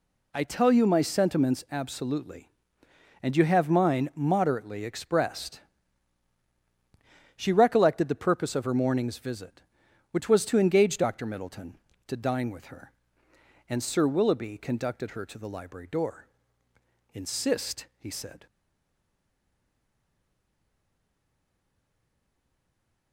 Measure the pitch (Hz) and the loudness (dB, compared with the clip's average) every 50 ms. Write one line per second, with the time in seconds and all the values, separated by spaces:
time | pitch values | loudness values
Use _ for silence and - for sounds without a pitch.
0 | _ _ _ _ _ _ - 143 147 - - - 240 247 247 240 226 202 180 165 | _ _ _ _ _ _ -6 -6 -6 -6 0 2 4 6 6 6 6 6 4 2
1 | 151 - - - 196 180 - 156 135 127 127 - - _ 143 143 135 127 - - | 2 0 2 2 2 2 2 2 2 2 0 -4 -6 _ -8 -8 -8 -8 -8 -8
2 | 131 123 139 151 120 98 87 82 - _ _ _ _ _ _ _ _ _ _ _ | -6 -4 -4 -6 -6 -10 -16 -18 -20 _ _ _ _ _ _ _ _ _ _ _
3 | _ _ _ _ - 131 131 160 160 156 185 185 160 147 170 175 185 170 135 127 | _ _ _ _ -6 0 4 4 4 6 6 4 4 4 4 4 4 4 2 2
4 | 135 147 _ - 143 151 185 202 185 156 131 113 107 104 104 104 104 117 - - | 0 -2 _ -2 0 2 2 2 2 2 0 -2 -4 -10 -10 -8 -8 -8 -10 -12
5 | - _ 170 165 131 - - - - - - - _ _ _ _ _ _ _ _ | -6 _ 0 0 0 0 -6 -10 -14 -14 -16 -20 _ _ _ _ _ _ _ _
6 | _ _ _ _ _ _ _ _ _ _ _ _ _ _ _ _ _ _ _ _ | _ _ _ _ _ _ _ _ _ _ _ _ _ _ _ _ _ _ _ _
7 | _ _ - - _ _ _ - - 196 180 190 233 233 - 220 190 160 - - | _ _ -20 -20 _ _ _ -6 -2 2 6 6 6 6 6 4 4 4 4 2
8 | 165 131 139 - - 185 175 - - - - 143 123 131 123 127 127 131 131 127 | -2 -2 -2 -2 0 0 0 0 -2 -4 -4 -4 -2 0 0 2 2 2 0 0
9 | 120 120 113 - - 131 123 104 95 - _ - _ _ _ _ _ _ _ _ | -2 -4 -8 -8 -10 -10 -10 -10 -12 -18 _ -20 _ _ _ _ _ _ _ _
10 | _ _ - 170 - - 220 202 - - - 214 196 185 180 196 208 196 - - | _ _ -6 -6 2 4 4 4 4 2 2 4 4 6 6 4 4 4 2 -2
11 | 131 117 - - 123 110 107 98 95 90 - - 92 85 - - _ _ _ _ | -2 -2 -2 -6 -10 -8 -8 -8 -10 -12 -12 -14 -16 -16 -18 -20 _ _ _ _
12 | _ - 131 120 113 131 127 127 123 117 98 85 - - - - - - _ _ | _ -10 -10 -4 -2 -2 -2 -2 -4 -4 -6 -10 -16 -20 -20 -20 -20 -20 _ _
13 | _ _ _ _ _ _ _ _ _ _ _ _ _ _ 123 120 - - - 180 | _ _ _ _ _ _ _ _ _ _ _ _ _ _ -6 -6 -4 -2 0 0
14 | 156 139 139 170 220 226 165 117 120 107 104 - - - 123 113 - 120 120 - | 0 2 2 2 2 2 0 -2 -4 -12 -12 -12 -6 -6 -6 -4 -4 -6 -6 -8
15 | 127 110 - 113 98 - - 110 107 107 98 92 90 92 - 90 87 90 - 160 | -12 -10 -10 -14 -14 -14 -14 -14 -12 -12 -12 -12 -14 -14 -16 -18 -14 -8 -6 -4
16 | 165 113 - - - _ _ _ _ _ _ _ _ _ _ _ _ _ _ _ | -4 -4 -8 -14 -20 _ _ _ _ _ _ _ _ _ _ _ _ _ _ _
17 | _ _ _ 101 95 - - - - 269 - - - - - - - _ _ _ | _ _ _ -14 -12 -10 -8 -6 -2 -2 -2 -2 -4 -10 -12 -12 -16 _ _ _
18 | - 104 - - - - - - - _ _ _ _ _ _ _ _ _ _ _ | -14 -14 -12 -12 -14 -16 -18 -20 -20 _ _ _ _ _ _ _ _ _ _ _
19 | _ _ _ _ _ _ _ _ _ _ _ _ _ _ _ _ _ _ _ _ | _ _ _ _ _ _ _ _ _ _ _ _ _ _ _ _ _ _ _ _
20 | _ _ _ _ _ _ _ _ _ _ _ _ _ _ _ _ _ _ _ _ | _ _ _ _ _ _ _ _ _ _ _ _ _ _ _ _ _ _ _ _
21 | _ _ _ _ _ _ _ _ _ _ _ _ _ _ _ _ _ _ _ _ | _ _ _ _ _ _ _ _ _ _ _ _ _ _ _ _ _ _ _ _
22 | _ _ _ _ _ _ _ _ _ _ _ _ _ _ _ _ _ _ _ _ | _ _ _ _ _ _ _ _ _ _ _ _ _ _ _ _ _ _ _ _
23 | _ _ | _ _